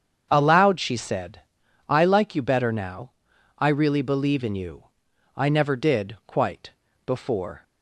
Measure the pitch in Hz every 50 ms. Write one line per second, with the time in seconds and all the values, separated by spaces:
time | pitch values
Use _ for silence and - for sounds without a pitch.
0 | _ _ _ _ _ _ 151 147 143 151 160 180 196 202 190 - - - 127 110
1 | - - 110 95 90 90 110 - _ _ _ _ _ _ _ _ _ - 143 151
2 | 170 185 196 208 214 208 - 151 120 - 131 127 123 117 113 110 95 90 92 -
3 | 131 - _ _ _ _ _ _ _ _ _ _ 135 147 151 139 151 147 143 147
4 | 131 120 139 139 139 143 143 139 120 107 101 95 90 85 73 - _ _ _ _
5 | _ _ _ _ _ _ _ - 131 147 147 151 147 143 139 123 151 156 135 107
6 | 101 98 110 _ _ - - 151 123 98 82 _ - - _ _ _ _ _ _
7 | _ - 127 123 - - 123 95 90 87 80 76 _ _ _ _